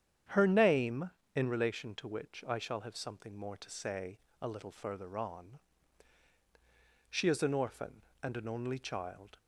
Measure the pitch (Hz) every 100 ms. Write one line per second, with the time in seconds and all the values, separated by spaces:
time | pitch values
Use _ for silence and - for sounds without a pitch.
0 | _ _ - 202 196 196 214 143 120 123
1 | 180 _ _ 139 127 120 117 - 120 101
2 | 107 107 - - - 117 - 113 113 -
3 | - 104 113 101 101 98 - - 107 98
4 | 92 98 _ _ 120 107 101 - 107 98
5 | 92 101 110 87 92 135 _ _ _ _
6 | - _ _ _ _ _ _ _ _ _
7 | _ - 185 143 147 139 123 - 123 110
8 | - _ 127 120 110 117 123 131 - 104
9 | 90 95 98 -